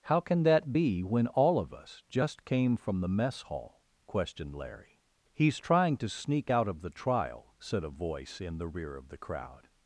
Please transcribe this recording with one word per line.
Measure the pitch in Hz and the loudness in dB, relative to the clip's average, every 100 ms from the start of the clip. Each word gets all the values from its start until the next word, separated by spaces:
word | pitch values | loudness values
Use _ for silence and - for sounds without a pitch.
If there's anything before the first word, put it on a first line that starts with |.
"How | - 165 | 2 0
can | - 175 | 4 4
that | 160 156 147 | 6 6 4
be, | 139 156 90 | 2 4 2
when | 92 117 120 | 2 2 2
all | - 147 160 | 4 4 4
of | 76 | -2
us | 65 - - _ | -10 -18 -20 _
just | 127 151 - | -2 -2 -4
came | - 127 127 117 | -2 2 2 2
from | - 95 | 0 -2
the | 90 | 0
mess | 98 127 - | 0 0 -4
hall?" | - 69 60 _ _ _ - | -10 -10 -10 _ _ _ -4
questioned | 104 85 - 76 | -2 -2 -6 -10
Larry. | 71 65 - - _ _ _ _ | -8 -10 -14 -20 _ _ _ _
"He's | - 156 - | 2 2 2
trying | - 170 180 135 | 2 2 4 0
to | 110 | -4
sneak | - - 147 - | -6 -2 -2 2
out | 120 104 | 2 2
of | 82 | -4
the | 87 | -10
trial," | - 127 123 67 58 - _ | -6 -2 0 -2 -8 -18 _
said | - 107 | -4 -4
a | 78 | -4
voice | 69 85 71 65 - | -6 -6 -6 -10 -10
in | 90 80 | -8 -6
the | 85 | -6
rear | 82 78 | -6 -8
of | 69 65 | -10 -14
the | - | -16
crowd. | - 78 65 65 _ _ | -10 -10 -10 -16 _ _